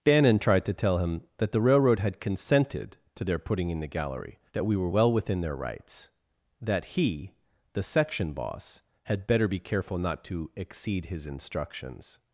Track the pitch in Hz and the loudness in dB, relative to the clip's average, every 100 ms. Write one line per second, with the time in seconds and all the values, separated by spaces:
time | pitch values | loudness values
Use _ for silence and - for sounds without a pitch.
0 | - 151 139 107 - 95 - 95 104 90 | 6 6 6 6 4 4 2 0 0 2
1 | 85 82 - - 107 113 120 139 135 110 | 0 -2 -8 -4 0 2 4 6 6 4
2 | 98 90 101 95 - 143 139 67 57 - | 0 -2 -4 -4 2 4 4 -4 -10 -16
3 | _ - 92 82 - 98 87 80 78 82 | _ -6 -2 -2 -2 -2 0 -2 -4 -4
4 | 73 65 - - _ - 107 101 90 98 | -4 -6 -10 -16 _ -4 0 0 2 4
5 | 120 113 - 92 82 69 62 57 - - | 4 2 0 -2 -2 -4 -8 -10 -14 -18
6 | - _ _ _ _ _ 110 95 - - | -18 _ _ _ _ _ -2 -2 -2 0
7 | 143 73 95 _ _ _ _ - - 160 | 0 -2 -10 _ _ _ _ -6 0 0
8 | 151 - 87 67 55 - - - _ _ | 0 -2 -4 -4 -8 -10 -16 -20 _ _
9 | - 101 95 113 107 92 - 101 - 90 | -6 -4 0 2 2 -2 -2 -4 -2 -4
10 | 90 76 - 87 78 - 90 - - 98 | -4 -4 -6 -8 -8 -10 -12 -8 -4 -4
11 | 80 87 73 69 - 82 73 - 65 50 | -4 -8 -8 -10 -8 -8 -8 -10 -12 -14
12 | - - _ | -18 -20 _